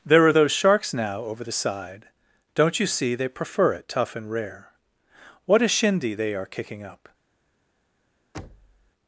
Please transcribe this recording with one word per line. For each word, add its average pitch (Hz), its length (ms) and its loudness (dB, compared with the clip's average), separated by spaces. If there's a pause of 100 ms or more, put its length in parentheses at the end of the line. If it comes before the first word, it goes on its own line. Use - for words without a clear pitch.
There 160 220 6
are 156 60 4
those 151 200 4
sharks - 420 2
now 107 300 -4
over 113 200 -10
the 117 100 -8
side, 98 540 -8 (480)
don't 160 260 2
you 208 60 2
see 123 280 -2
they 127 140 -4
prefer - 460 0
it - 160 -12
tough - 280 -4
and 110 140 -10
rare? 98 380 -8 (800)
What 214 160 4
a 226 60 2
shindy 180 460 0
they 107 200 -4
are 95 120 -6
kicking 104 380 -12
up! 92 240 -20 (2000)